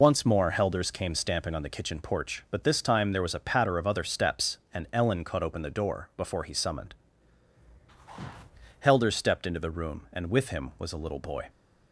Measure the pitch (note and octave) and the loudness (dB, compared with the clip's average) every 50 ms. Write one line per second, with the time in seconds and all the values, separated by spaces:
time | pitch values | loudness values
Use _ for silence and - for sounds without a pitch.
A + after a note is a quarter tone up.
0 | C#3+ D3 C#3+ - - A#2 G#2+ G2 F#2 E2 - - G2+ F#2+ F#2 F2+ F2 - - - | 8 8 6 6 4 4 6 6 4 4 4 2 2 2 2 0 -2 -2 -2 -2
1 | G2 F2+ D#2+ - - - F2+ E2 - F2 E2 D#2+ D2 D2 - - E2+ - E2+ D2+ | -2 -2 -2 -2 0 0 -2 0 -2 -2 -4 -4 -4 -6 -8 -8 -6 -6 -8 -8
2 | - - - D#2+ C#2+ - - - - _ - G2+ - D3 D3+ - - - A#2 A2 | -4 -4 -4 -4 -2 -6 -8 -10 -6 _ -6 0 0 2 0 2 2 2 2 4
3 | G#2 G2+ F#2+ F#2+ F2+ E2+ - - _ - - B2+ A#2 G2+ F2+ E2+ F2 G2+ G#2 G#2+ | 4 2 0 0 0 -2 -4 -6 _ 0 2 2 2 2 0 0 0 0 0 0
4 | E2 - - - G#2 E2 - - - - - - _ _ - F2 D#2+ - - A#2 | -2 -4 -2 0 0 0 0 0 -4 -4 -4 -8 _ _ -10 -8 -8 -4 0 0
5 | A#2+ A#2 G2 E2+ E2 - - F#2 E2+ E2 - E2 D#2 D2 - G#2+ G#2 G2 B1 - | 2 2 0 -2 -4 -4 -4 -2 -2 -2 -4 -6 -8 -6 -4 -2 -2 -2 -4 -6
6 | - - _ - F#2 - - F2 D#2+ - - - - F#2 D#2+ A#1+ G1+ - - _ | -10 -14 _ -8 -6 -4 -4 -6 -6 -4 -4 -4 -2 -2 -4 -6 -10 -14 -18 _
7 | _ _ _ _ _ _ _ _ _ _ _ _ - - - - - - - - | _ _ _ _ _ _ _ _ _ _ _ _ -20 -20 -20 -20 -20 -20 -20 -20
8 | - - - - - - - - - - - - - - - _ - C#3+ C3+ C3 | -20 -18 -14 -12 -12 -12 -14 -16 -20 -20 -20 -20 -20 -20 -20 _ 6 6 6 8
9 | A#2 G#2+ G2 - - A2 F2+ - - F#2 E2+ D#2+ E2 E2 D#2+ E2+ E2 D#2 D2 D#2+ | 6 2 2 2 2 2 0 2 0 -4 -4 -2 -4 -4 -4 -4 -6 -6 -6 -8
10 | - - - F2+ F2 E2+ G#2 C3+ B2+ - - D2+ C2 B1+ - - F2 E2 - D#2 | -14 -10 -8 -6 -4 0 0 0 0 0 -6 -6 -6 -8 -10 -10 -8 -8 -6 -6
11 | D#2 D#2 D2 C#2 - D#2+ D2 B1+ - - _ _ _ _ _ _ _ _ | -6 -6 -8 -8 -8 -8 -8 -8 -8 -12 _ _ _ _ _ _ _ _